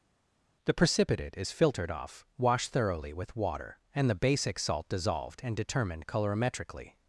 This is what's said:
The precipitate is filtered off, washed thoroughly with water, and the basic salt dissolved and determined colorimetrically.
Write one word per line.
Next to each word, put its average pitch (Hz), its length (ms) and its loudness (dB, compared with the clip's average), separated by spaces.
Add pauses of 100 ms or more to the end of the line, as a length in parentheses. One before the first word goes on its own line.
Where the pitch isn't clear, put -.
(640)
The 156 80 2
precipitate 120 640 2
is 95 140 -4
filtered 110 380 2
off, 71 360 -8 (120)
washed 123 320 2
thoroughly 85 440 0
with 90 220 -8
water, 76 440 -4 (160)
and 139 140 4
the 104 60 2
basic 135 440 2
salt 78 300 -2
dissolved 85 520 -2
and 117 140 -2
determined 98 500 -2
colorimetrically. 104 920 -2 (120)